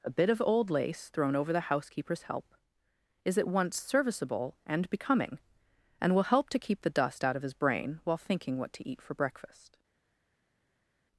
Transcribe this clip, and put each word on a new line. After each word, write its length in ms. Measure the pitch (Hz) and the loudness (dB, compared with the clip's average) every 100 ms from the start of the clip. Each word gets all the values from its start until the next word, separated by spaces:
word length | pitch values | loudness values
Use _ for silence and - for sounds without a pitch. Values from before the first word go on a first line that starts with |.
A 60 | - | -4
bit 200 | 131 185 | 0 2
of 120 | 226 | 2
old 280 | - 226 202 | 2 2 2
lace 400 | 147 123 165 - | 0 0 -4 -6
thrown 260 | - 139 | -2 2
over 180 | 139 147 | 2 0
the 80 | 170 | -2
housekeeper's 600 | - 147 - - - - | 0 -2 -2 -10 -4 -6
help 320 | - 127 - _ _ _ _ _ _ _ | -4 -8 -8 _ _ _ _ _ _ _
is 140 | - 185 | 0 0
at 100 | 180 | 2
once 320 | 190 180 - | 2 0 -2
serviceable 800 | - 269 262 - - 110 127 - | 0 2 2 -2 -4 -2 -4 -8
and 240 | - 156 185 | -4 -2 -2
becoming 500 | - - 262 - 139 _ _ _ _ _ _ | -4 2 2 2 -8 _ _ _ _ _ _
and 160 | 180 | 2
will 80 | 185 | 4
help 260 | 190 262 285 | 4 2 2
to 100 | 262 | -4
keep 220 | - 202 | -2 -2
the 80 | 165 | 0
dust 340 | 147 131 - | 2 0 0
out 120 | 131 | -2
of 80 | 131 | 0
his 100 | 135 | -6
brain 460 | - 139 107 113 160 | 0 2 2 -2 -6
while 140 | - 165 | -4 -4
thinking 400 | - 185 - 131 | -2 -2 -2 -4
what 160 | - | -4
to 140 | - - | -8 -10
eat 140 | 127 | -10
for 120 | - | -10
breakfast. 640 | 135 139 - - - - _ _ _ _ _ _ _ _ _ _ _ _ _ _ | -2 -2 -2 -20 -20 -20 _ _ _ _ _ _ _ _ _ _ _ _ _ _